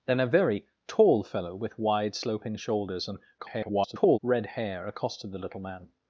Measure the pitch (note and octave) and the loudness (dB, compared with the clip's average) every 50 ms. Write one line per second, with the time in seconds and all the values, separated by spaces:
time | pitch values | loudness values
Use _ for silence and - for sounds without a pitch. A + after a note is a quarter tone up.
0 | _ - B2+ B2+ C3 B2 A#2 F3+ D4 C3+ G#2 G2 - _ _ _ _ - - - | _ 0 0 2 2 4 4 4 4 4 2 0 -4 _ _ _ _ -4 4 6
1 | A3 F#3+ C#3 G#2+ G2+ - - G#2 F2 E2+ F2+ F#2+ A2+ G#2 - - A2 G#2+ G#2+ G#2+ | 6 8 6 4 2 -2 -4 -4 -4 -4 -6 -6 -6 -8 -6 0 0 2 2 2
2 | G#2+ G#2+ G2+ - - A#2+ A2 G#2 - A#2 G#2+ G2 - - A2 G#2 G2+ F#2 F#2 F2+ | 0 -2 -4 -4 -4 -4 -4 -4 -4 -6 -8 -6 -2 -2 0 0 0 -2 -4 -6
3 | - - - - _ _ _ _ - - - A2+ G#2+ G#2+ G2+ G2+ G2 - - - | -6 -6 -8 -10 _ _ _ _ -16 -8 -6 -6 -4 0 0 0 0 0 0 4
4 | - F#3+ C#3 A2 - A#2+ B2 A#2+ G#2+ - - - A2+ G2+ F#2+ F2+ F#2 G#2 - - | 4 6 6 4 4 0 0 0 0 -4 -6 -6 -4 -4 -6 -6 -8 -10 -6 -6
5 | - A#2 - - - G2+ F#2+ F#2 F#2 F#2 - G2+ F#2+ F#2+ F#2 F2+ F2+ - _ _ | -6 -6 -6 -8 -12 -10 -8 -8 -8 -8 -8 -8 -10 -10 -10 -12 -14 -20 _ _
6 | _ | _